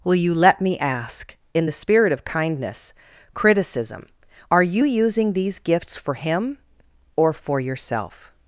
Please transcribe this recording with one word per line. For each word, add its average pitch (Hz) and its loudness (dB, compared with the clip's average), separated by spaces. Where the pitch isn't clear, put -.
Will 180 2
you 175 0
let 170 4
me 190 -2
ask, 127 -6
in 165 0
the 156 -2
spirit 214 2
of 127 -6
kindness, 156 -4
criticism, 196 0
Are 180 4
you 185 2
using 220 2
these 190 -2
gifts - -2
for - -6
Him, 185 -4
or 160 2
for 143 -4
yourself?" 123 -6